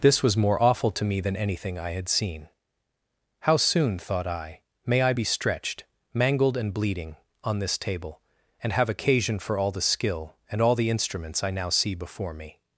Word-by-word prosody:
This 140 0 +7
was 120 -6 +4
more 105 -1 +2
awful 120 -1 +5
to 105 - -3
me 100 -2 -1
than 95 0 -2
anything 95 -3 -4
I 85 0 -6
had 90 +1 -6
seen. 80 -8 0 0.9
"How 160 - +5
soon," 145 - +3
thought 90 -1 -4
I, 85 -2 -7 0.2
"may 125 +2 +3
I 130 0 +4
be 120 -3 -1
stretched, - - -1 0.3
mangled 135 +2 +3
and 110 -5 -3
bleeding, 90 -7 -4 0.3
on 110 -2 -2
this 95 -2 0
table, 80 -6 -7 0.4
and - - -1
have 125 -2 +2
occasion 115 -2 +2
for 105 +3 -3
all 100 0 0
the 95 - -7
skill 85 -7 0
and 105 - -3
all 120 +2 +5
the 115 -1 +1
instruments 95 -7 -2
I 95 - -1
now 95 -2 -4
see 100 +2 +3
before 90 +1 -8
me!" 80 -1 -15
100 Hz, 195 wpm, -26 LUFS, 90-115 Hz, 0.9 s, This